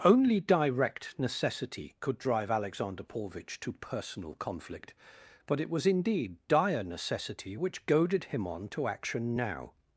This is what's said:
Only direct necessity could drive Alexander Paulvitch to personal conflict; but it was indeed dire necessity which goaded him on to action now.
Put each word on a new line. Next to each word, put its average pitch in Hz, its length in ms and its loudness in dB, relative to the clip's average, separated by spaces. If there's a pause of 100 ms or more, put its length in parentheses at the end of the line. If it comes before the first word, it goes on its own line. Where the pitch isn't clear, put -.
Only 233 360 8
direct 139 800 2
necessity - 800 -4
could 131 180 -2
drive 110 320 0
Alexander 101 540 -2
Paulvitch 95 560 -10
to - 120 -6
personal 98 640 -8
conflict; - 640 -10 (500)
but 143 140 0
it 156 100 -4
was 160 160 -2
indeed 180 520 2 (100)
dire 151 360 4
necessity 95 720 -6
which 165 320 -6
goaded 170 400 4
him 107 220 -2
on 87 220 -6
to 143 180 -4
action 120 500 -2
now. 87 380 -4 (220)